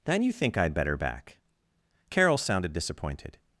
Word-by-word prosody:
"Then 195 +9 +2
you 250 - +3
think 125 - -1
I'd 85 -4 +2
better 75 -1 0
back?" - - -6 0.7
Carol 180 -6 +5
sounded 95 -6 -1
disappointed. 70 -2 -7
95 Hz, 150 wpm, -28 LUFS, -, 0.7 s, Carol